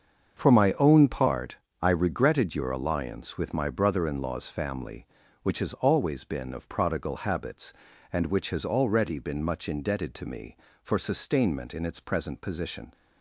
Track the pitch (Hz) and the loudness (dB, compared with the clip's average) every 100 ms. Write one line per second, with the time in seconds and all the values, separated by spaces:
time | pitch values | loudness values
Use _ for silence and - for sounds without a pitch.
0 | _ _ _ - 147 117 101 - 143 156 | _ _ _ 2 6 8 6 4 6 8
1 | 139 - 131 65 64 - _ _ 90 85 | 8 4 0 0 -6 -14 _ _ 2 4
2 | 87 73 135 147 92 76 64 65 71 76 | 2 4 2 4 0 -2 -4 -2 -2 -2
3 | 64 57 - - 82 80 73 65 101 92 | -4 -10 -12 -6 -4 -2 -2 2 2 2
4 | 80 69 65 64 - - 71 67 55 57 | -2 -2 -4 -6 -8 -6 -6 -6 -10 -14
5 | - _ _ _ 98 - 87 - 131 156 | -18 _ _ _ -4 -2 -4 0 2 2
6 | 90 69 - 73 64 64 - - 87 78 | 0 -4 -6 -6 -6 -10 -8 -2 0 0
7 | 76 69 107 90 62 - - - - - | -4 -6 -2 -2 -4 -12 -16 -18 -20 -20
8 | _ 87 82 92 - 85 78 117 127 110 | _ -2 0 0 0 -4 -2 0 2 2
9 | 107 76 76 73 80 82 - 73 71 101 | 0 -4 -4 -4 -2 -4 -4 -4 -2 -2
10 | 78 - 62 58 55 - _ _ - 107 | -4 -8 -10 -10 -12 -18 _ _ -4 -2
11 | - 98 - 139 110 67 62 76 85 - | -2 -6 0 2 2 0 -6 -6 -6 -6
12 | - 87 76 67 - 82 82 - - _ | -4 -4 -4 -8 -8 -6 -6 -8 -14 _
13 | _ _ | _ _